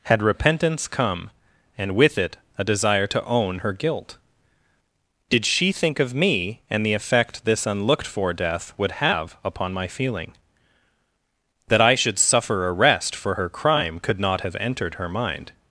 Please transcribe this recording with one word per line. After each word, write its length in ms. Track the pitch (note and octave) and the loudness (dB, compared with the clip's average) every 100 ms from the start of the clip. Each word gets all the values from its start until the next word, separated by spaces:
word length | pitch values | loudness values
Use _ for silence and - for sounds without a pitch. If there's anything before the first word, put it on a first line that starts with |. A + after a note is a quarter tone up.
Had 180 | - A2+ | 2 4
repentance 640 | G#2+ G2+ D3 D#3+ E3 D#3+ - | 4 0 -2 -2 -2 -2 -6
come, 420 | - A#2 F2 F2+ _ _ _ _ - | -2 -2 -2 -8 _ _ _ _ -8
and 180 | G2 | -2
with 220 | F#2+ D3+ - | 4 4 4
it 200 | F2 - _ - | -4 -6 _ -6
a 60 | |
desire 440 | G2+ G#2 G#2+ G2+ G2+ | -2 2 2 2 0
to 160 | - | -2
own 340 | - A#2+ G2 F#2 | 0 0 0 -2
her 160 | G#2+ | -6
guilt? 440 | G2 D#3 B2+ - - _ _ _ _ _ _ _ _ _ _ _ | -4 -4 -4 -8 -20 _ _ _ _ _ _ _ _ _ _ _
Did 160 | B2+ | 0
she 280 | G#2 - F#3 | 2 0 0
think 260 | F#3+ E3 D3 | 2 0 0
of 160 | C3 | -2
me 460 | B2+ F#3+ A2 F2+ A2+ _ | 2 0 0 -4 -8 _
and 140 | G#2+ | -2
the 100 | G#2+ | 0
effect 500 | G#2 - A#2+ A#2 - | -2 2 2 2 -2
this 220 | - A2 A2 | 0 0 0
unlooked 400 | G2+ G#2+ D3+ - | 0 0 0 -2
for 260 | - F#2+ | -2 -2
death 400 | E2+ F2 E2 - - | 0 -2 -4 -8 -4
would 160 | G2 | -4
have 440 | - D3 E2+ D#2+ - | 0 0 0 -4 -8
upon 280 | - - F#2 | -8 -4 -4
my 140 | F#2 F#2 | -4 -8
feeling? 460 | - C3 G2+ E2+ - _ _ _ _ _ _ _ _ _ _ _ _ - | -4 -4 -4 -10 -16 _ _ _ _ _ _ _ _ _ _ _ _ 2
That 120 | A2 | 6
I 140 | A2+ | 6
should 240 | B2+ A#2+ G2 | 6 0 0
suffer 500 | - B2 - G2 F2+ | 2 2 2 -2 -2
arrest 460 | F2+ C3 F#2+ - | 4 4 4 -2
for 200 | - G2+ | -6 -4
her 140 | F#2+ F2+ | -2 -4
crime 500 | - D3+ D3+ E2 E2 | 0 2 2 0 -4
could 220 | - G2+ | -4 -2
not 220 | G2 F#2 | 0 0
have 120 | F#2 F2+ | -4 -4
entered 380 | A2+ B2+ F2+ | -4 -4 -6
her 140 | - F2 | -6 -6
mind. 420 | F2+ A2+ C#2+ - _ _ | -4 -4 -6 -12 _ _